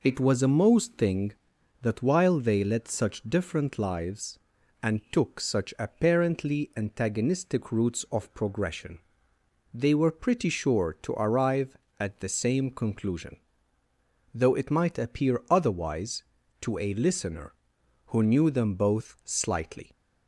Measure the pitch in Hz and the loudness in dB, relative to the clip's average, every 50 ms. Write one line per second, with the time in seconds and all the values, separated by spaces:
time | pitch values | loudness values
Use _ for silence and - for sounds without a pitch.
0 | - 135 131 - 127 135 135 123 135 131 139 156 190 220 240 220 - - - - | 2 0 0 2 2 2 2 4 2 4 4 6 6 6 6 4 2 -2 -2 0
1 | 120 98 92 95 98 101 - _ _ _ _ _ _ _ _ _ - 117 104 - | 0 2 2 0 -2 -4 -6 _ _ _ _ _ _ _ _ _ -4 -4 -2 0
2 | 123 127 143 165 180 185 180 147 120 113 104 101 101 101 110 117 - - - - | 0 2 4 4 4 4 2 2 2 2 2 2 2 0 0 -2 -4 -6 -4 -2
3 | 120 101 - - - 110 135 175 180 - - 156 143 135 - - 104 95 90 85 | -2 -2 -2 -6 -6 -2 -2 -2 -2 -2 -4 -2 -2 -2 -2 -2 -2 -2 -2 -2
4 | 82 90 101 107 - - - _ _ _ _ _ _ _ _ _ - 110 110 107 | -4 -6 -6 -8 -10 -12 -12 _ _ _ _ _ _ _ _ _ -2 -2 -2 -2
5 | _ _ - - 131 - _ - - - - 104 98 - - - 110 - _ _ | _ _ 0 0 0 0 _ -8 -6 -2 -2 -2 -4 -4 -8 -8 -10 -10 _ _
6 | 160 170 170 170 175 170 165 - - 147 147 147 147 - _ 117 107 104 _ - | 2 2 4 4 2 0 -2 -4 -4 -4 -2 -2 -4 -6 _ -6 -6 -6 _ -2
7 | 120 110 104 110 110 143 185 180 - _ - 123 - - 120 110 117 120 117 - | -2 -2 0 0 0 0 0 -2 -4 _ -4 -4 -2 -2 0 2 2 2 0 -2
8 | - _ - 107 - - _ - 110 101 98 107 98 85 - - - 85 85 - | -6 _ -4 -6 -6 -6 _ -4 -4 -4 -2 -2 -4 -4 -4 -8 -12 -14 -16 -18
9 | _ _ _ _ _ _ _ _ _ _ _ _ _ _ - 120 131 147 151 147 | _ _ _ _ _ _ _ _ _ _ _ _ _ _ -6 0 2 2 4 4
10 | 160 165 160 _ - 247 240 240 - 175 - - - 143 120 104 90 80 78 _ | 2 2 0 _ -2 -2 0 0 0 -2 -2 0 0 2 2 2 2 0 -4 _
11 | - - - - 107 107 113 131 131 131 135 135 135 131 _ - _ _ _ _ | -8 -6 -4 -2 0 0 2 2 2 2 0 -2 -4 -6 _ -20 _ _ _ _
12 | 104 101 - _ 95 95 - - - 120 131 135 135 131 131 - 120 107 101 - | -6 -6 -6 _ -8 -6 -4 -2 0 0 0 0 -2 -4 -4 -4 -4 -4 -4 -4
13 | - 101 87 80 - - - _ _ _ _ _ _ _ _ _ _ _ _ _ | -4 -4 -4 -4 -8 -12 -16 _ _ _ _ _ _ _ _ _ _ _ _ _
14 | _ _ _ _ _ _ - 117 127 127 131 131 131 - 147 160 175 170 - - | _ _ _ _ _ _ -2 2 2 2 4 2 0 0 0 0 0 0 -2 -4
15 | 120 117 _ - 143 131 123 - - _ 170 190 160 123 95 87 82 78 78 80 | -6 -6 _ 0 0 0 0 0 2 _ 2 4 4 2 -2 0 -4 -4 -4 -6
16 | 98 117 - - _ _ _ _ _ _ _ _ - 123 107 82 95 101 98 104 | -6 -8 -8 -10 _ _ _ _ _ _ _ _ -6 -6 -4 -2 -2 -2 -2 0
17 | 127 180 180 - - 87 78 78 - - _ _ _ _ _ _ _ _ _ _ | 0 0 0 0 -6 -6 -8 -8 -12 -14 _ _ _ _ _ _ _ _ _ _
18 | _ - - 113 110 107 117 143 160 160 135 131 113 104 95 90 101 101 104 110 | _ -2 2 2 4 6 6 4 4 4 2 2 0 0 0 2 2 2 2 0
19 | - - - _ _ - - - - - 95 82 85 - - - - _ _ _ | -2 -8 -20 _ _ -6 -4 -4 -2 -2 -2 -4 -4 -8 -12 -16 -16 _ _ _
20 | _ _ _ _ _ | _ _ _ _ _